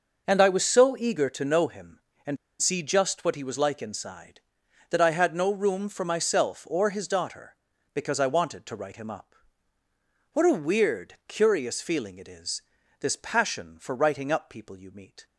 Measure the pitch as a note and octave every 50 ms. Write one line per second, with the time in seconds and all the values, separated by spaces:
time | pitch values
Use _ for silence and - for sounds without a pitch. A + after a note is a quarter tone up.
0 | _ _ _ _ _ - G3 F#3+ G3 G3 F#3 F#3 - - - A#3+ B3+ C4+ C4 -
1 | A#3 A#3+ G#3 D3+ C#3+ C3 - - C#3+ C#3 D3+ E3+ E3+ B2+ - G2+ F2 E2+ E2 _
2 | _ _ _ _ _ C#3+ C#3+ - _ _ _ - - - F#3 F3+ D#3 C3 - G3
3 | F#3+ - - - - F3 D#3 C#3+ C3+ C3 A#2+ C3+ D3 D3 C#3 - A#2+ G#2+ G2+ -
4 | - G2 F#2 E2+ E2 - _ - _ _ _ _ _ _ _ _ _ _ - E3
5 | E3+ E3 D#3 E3+ F3+ E3 D#3 F3 F3+ G3 G#3 F#3+ G3+ G3+ F#3 F#3+ G3+ G#3 - -
6 | F#3 E3+ E3+ E3+ - - - F#3 C#3 G2+ F#2 - - - D#3 F3 G#3 G#3 F3+ G#3
7 | F3+ - G3 F#3 E3 A#2 - - - - _ _ _ _ _ _ _ _ _ D3
8 | C#3 - C#3+ C3+ C#3 C3 C3+ E3+ F3 C#3 - F#2 _ - A#2+ G2+ G2 G2 F#2+ A2+
9 | A2 A2 G#2 F2+ - _ _ _ _ _ _ _ _ _ _ _ _ _ _ _
10 | _ _ _ _ _ _ _ C#4+ E4+ F4+ C#4+ F3 C#3+ D3+ G3 A3+ G#3+ E3 A#2+ F#2
11 | F2+ - - _ _ - - - G#3 A3 G#3 D#3+ B2 A#2 - - - - E3+ D3+
12 | A2 G2 F2+ F#2+ F2+ - F2+ E2+ E2+ - - - _ _ _ _ _ _ _ _
13 | - C3+ - - - - - A3+ G#3+ - - - F2 D#2+ E2 D#2+ - - C3 A#2+
14 | D3+ D3+ D3 C#3 C#3 C#3 D#3+ - - _ - A#2 - - G2 F#2+ F#2+ F#2+ F#2 G2+
15 | F#2+ - _ - - _ _